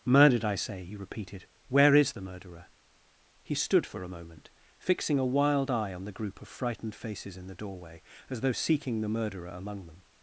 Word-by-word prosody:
"Murdered, 130 -2 +8
I 105 -2 +1
say!" 95 -1 -4
he 100 +4 -10
repeated. 100 -1 -10 0.2
"Where 140 +2 +7
is 145 -2 +6
the 115 - -11
murderer?" 90 -2 -12 0.8
He - - -4
stood - - +3
for 95 - -9
a 90 - -9
moment, 85 -3 -13 0.3
fixing 160 -6 +1
a 130 - +1
wild 140 +1 +2
eye 110 -6 -1
on 90 +1 -9
the 105 - -7
group 100 0 -7
of 105 - -13
frightened 115 -2 -5
faces 100 -4 -8
in 90 0 -12
the 95 - -11
doorway, 90 -4 -11 0.3
as 130 -4 -5
though 135 -1 +2
seeking 135 -6 0
the 105 - -2
murderer 105 -5 -3
among 95 +1 -9
them. 85 +3 -21
105 Hz, 200 wpm, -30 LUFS, 95-130 Hz, 0.8 s, Murdered